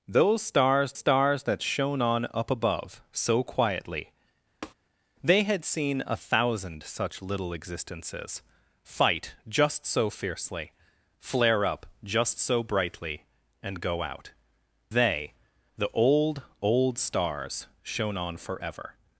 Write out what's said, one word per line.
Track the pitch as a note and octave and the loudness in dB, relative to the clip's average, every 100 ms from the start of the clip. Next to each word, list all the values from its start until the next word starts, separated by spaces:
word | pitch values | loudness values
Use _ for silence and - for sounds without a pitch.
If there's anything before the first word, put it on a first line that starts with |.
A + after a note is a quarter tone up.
| - | 4
Those | G#2+ F#3 A3 | 6 6 4
stars | - - C3 C#3 C#3 | 2 4 6 6 2
stars | - - C3+ C#3 C#3+ | 0 4 4 4 2
that | - G2+ | 0 0
shone | - - C#3 C#3+ | 0 0 0 2
on | A#2+ A#2 A#2 | 2 2 0
up | A2+ - | -4 -2
above | A#2+ A2 E2+ - - _ | 0 2 0 -6 -16 _
so | - - A#2 | -6 2 2
quietly, | C3 - A2+ F#2 - D#2+ - _ _ _ _ _ - _ _ _ _ _ | 2 2 2 0 -4 -8 -8 _ _ _ _ _ -16 _ _ _ _ _
they | C#3 G3 | 2 4
had | G3+ G3 | 4 -2
seen | - E3 C#3+ C3+ | -2 -2 -2 -2
a | - A2+ | -2 -6
thousand | - A2+ B2 A2 F#2 D#2+ | 0 2 2 0 -6 -10
such | - - F#2+ - | -12 -6 -6 -6
little | F#2 G2 F2+ | -6 -4 -4
existences | E2+ F2 E2+ - E2 - D#2+ D#2 - _ _ _ _ | -6 -6 -10 -8 -12 -10 -10 -10 -12 _ _ _ _
fight | - - B2+ E2 - - A2+ | -20 2 2 2 -6 -16 -6
just | A2 D3 - - | 0 0 0 -4
so | C3+ G#2+ | 0 0
fiercely, | - G2 F2 - F2+ D2+ _ _ _ _ _ | -2 -6 -6 -8 -8 -8 _ _ _ _ _
flare | - B2+ A#2 A2 G2 | -4 2 4 4 2
up | D2+ - _ | -2 -10 _
just | G2+ A2+ A#2+ - | -2 0 0 -2
so | - A#2+ | -2 -2
brightly | A2+ G2+ F2+ - E2 D2 _ _ _ _ | 0 0 0 -4 -10 -10 _ _ _ _
and | G2 F#2+ | -10 -6
go | F#2 E2+ | -4 -2
out; | D#2 C2+ - _ _ _ _ _ _ | -4 -8 -16 _ _ _ _ _ _
they, | A#2 A#2 D2+ D2+ _ _ _ _ - | 2 2 0 -8 _ _ _ _ -4
the | G#2 | -2
old, | - A#2+ D3 D#3 C#3+ - _ | 4 4 4 2 -4 -12 _
old | G#2 A#2+ C3 A#2+ | 0 2 2 -2
stars, | - G2 F2 D2 C2+ - - _ | -4 -2 -2 -4 -8 -10 -14 _
shone | - - G#2+ F#2+ | -10 -4 -4 -2
on | F2 E2 | -6 -8
forever. | - F#2+ E2+ - - - _ | -8 -6 -6 -8 -14 -16 _